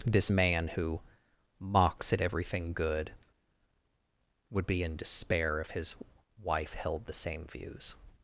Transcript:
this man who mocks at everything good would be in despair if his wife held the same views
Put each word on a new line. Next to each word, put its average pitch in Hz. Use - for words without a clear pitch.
this 107
man 87
who 80
mocks 95
at 95
everything 85
good 78
would 98
be 90
in 80
despair 78
if -
his -
wife 80
held 80
the -
same 80
views -